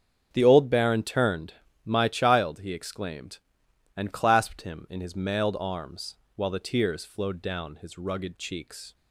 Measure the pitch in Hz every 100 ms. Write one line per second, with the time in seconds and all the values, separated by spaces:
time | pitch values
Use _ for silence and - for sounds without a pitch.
0 | _ _ _ 131 120 143 135 120 117 113
1 | 110 - 120 85 80 - _ _ 107 113
2 | 117 - 120 123 87 76 98 85 - -
3 | 95 76 67 - _ _ _ _ _ -
4 | 101 - 117 113 - - 92 80 - 92
5 | 90 95 95 104 107 90 95 90 71 -
6 | - - _ - 98 92 - 123 104 78
7 | - - 98 90 95 90 80 76 85 -
8 | 92 95 92 87 - 90 - - - _
9 | _